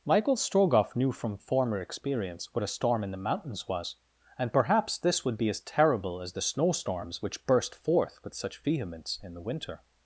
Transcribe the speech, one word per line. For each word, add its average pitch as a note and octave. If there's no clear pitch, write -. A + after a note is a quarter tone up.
Michael G#3+
Strogoff E3
knew B2+
from G#2+
former B2
experience F#2+
what G#2+
a G2+
storm A#2+
in G2
the F#2+
mountains A2+
was, F2
and A#2+
perhaps D#3+
this -
would A#2
be A2+
as G#2
terrible G2
as F2+
the -
snowstorms G2
which -
burst -
forth -
with -
such -
vehemence F#2+
in F2+
the E2+
winter. G#2